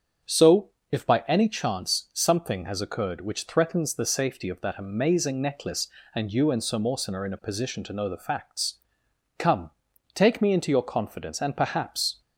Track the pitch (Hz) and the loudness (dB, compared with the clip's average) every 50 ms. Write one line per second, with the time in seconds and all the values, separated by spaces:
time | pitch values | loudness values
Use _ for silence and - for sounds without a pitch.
0 | _ _ _ _ _ - - - 165 160 175 208 202 _ _ _ _ _ - 131 | _ _ _ _ _ -4 4 8 10 10 10 8 4 _ _ _ _ _ -6 -2
1 | - - 120 113 - - 151 190 226 220 - - - 123 101 92 90 - - - | 2 2 2 2 4 2 2 4 4 2 0 -2 -2 -2 -2 -2 -4 -4 -4 -4
2 | - _ _ - - - 170 175 170 - 110 92 87 90 101 92 101 - - - | -4 _ _ -2 2 2 2 2 0 -4 -4 -4 -4 -6 -6 -6 -6 -6 -4 -4
3 | 104 92 87 - 90 104 104 - - - - 160 165 165 - 175 156 139 - - | -4 -4 -4 -6 -6 -8 -8 -8 -10 0 2 2 2 2 0 -2 -2 -2 -4 -4
4 | 113 - - - 135 131 - - - 92 87 - - 101 - - 98 98 101 110 | -2 -2 -2 -2 -2 -4 -6 -6 -8 -8 -6 -4 -6 -8 -6 -6 -10 -6 -4 0
5 | 131 160 180 170 143 139 135 131 135 143 143 - - - - - - - _ - | 2 2 2 2 2 -2 -2 -2 -4 -4 -6 -6 -8 -6 -6 -6 -6 -8 _ -20
6 | - - _ 117 107 101 101 120 147 151 131 113 - - - 110 107 120 135 - | -20 -8 _ -4 -4 -2 0 2 2 2 2 0 -2 -2 -2 -2 -2 -2 -2 -2
7 | - - 95 95 98 98 95 - - 110 98 104 127 127 - 110 92 - 101 104 | -4 -6 -4 -6 -4 -6 -8 -6 -8 -6 -4 -4 -4 -6 -6 -10 -10 -8 -6 -4
8 | 104 98 90 - - - 147 - - _ _ - - - - _ _ _ _ _ | -4 -4 -4 -6 -6 -6 -6 -6 -8 _ _ -6 -6 -6 -6 _ _ _ _ _
9 | _ _ _ _ _ _ _ _ - 170 147 98 82 78 _ _ _ _ _ _ | _ _ _ _ _ _ _ _ 0 2 2 0 -2 -12 _ _ _ _ _ _
10 | _ _ _ - 185 233 240 - 214 202 196 175 - 160 139 127 120 - - 123 | _ _ _ 4 4 4 4 4 2 2 2 2 2 2 2 2 2 0 -4 -4
11 | 104 - - - - 80 - - 143 143 - - 143 - - 170 135 - _ - | -4 -4 -10 -12 -10 -10 -6 -4 -4 -4 0 -2 -2 0 0 -4 -6 -4 _ -4
12 | - - - _ _ _ _ | -4 -4 -4 _ _ _ _